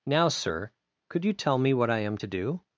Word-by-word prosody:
Now, 160 +4 +4
sir, - - -2 0.4
could 175 - -2
you 215 - +3
tell 145 -10 +1
me 135 +1 +4
what 120 -2 +2
I 115 - +2
am 105 0 -3
to 105 - -8
do? 110 - -4
135 Hz, 240 wpm, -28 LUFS, 110-165 Hz, 0.4 s, Now